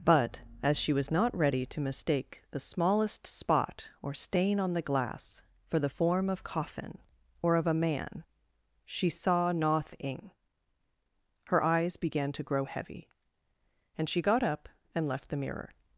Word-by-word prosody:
But, 150 -10 +5 0.2
as 145 +1 +4
she 150 - +3
was 140 0 0
not 225 +9 +3
ready 140 -6 +2
to - - -7
mistake 140 0 -2
the 140 - -5
smallest 200 +9 +1
spot - - +1
or 140 0 -6
stain 195 +6 +2
on 185 -2 0
the 170 - 0
glass 135 -5 -2 0.2
for - - +1
the 145 -2 +1
form 175 +6 +1
of 190 -1 -3
coffin - - -6 0.4
or 170 0 +5
of 165 - +1
a 160 - +4
man, 165 +3 -1 0.6
she 180 - 0
saw 175 +1 +2
noth 155 -2 +1
ing. 135 -2 -7 1.2
Her - - +4
eyes 165 +2 +3
began 150 -4 -1
to 150 - -5
grow 135 -1 0
heavy, - - -9 0.9
and 160 -1 -1
she 175 - +1
got 230 +5 +4
up 150 -10 -1 0.3
and 160 -3 0
left 130 +1 -5
the 150 - -2
mirror. 140 - -5
160 Hz, 160 wpm, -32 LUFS, 140-175 Hz, 1.2 s, But